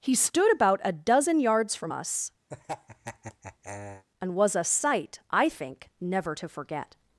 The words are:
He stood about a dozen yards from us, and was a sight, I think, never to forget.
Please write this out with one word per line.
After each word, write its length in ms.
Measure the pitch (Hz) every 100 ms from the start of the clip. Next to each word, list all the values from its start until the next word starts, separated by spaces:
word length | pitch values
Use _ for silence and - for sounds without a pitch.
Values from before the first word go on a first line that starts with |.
He 120 | -
stood 360 | 254 - 320 427
about 300 | 349 202 196
a 120 | 196
dozen 460 | 160 190 254 294 320
yards 360 | 240 220 220 -
from 160 | 165
us, 420 | 135 139 - - _ _ - - - _ - 123 - 113 _ 95 _ - 101 101 98 _ _
and 140 | 185
was 220 | 180 208 190
a 80 |
sight, 560 | 170 - 294 233 - - _
I 180 | 185 302
think, 400 | - 131 - - _
never 340 | 180 190 165
to 140 | 151 160
forget. 480 | - 135 151 - - _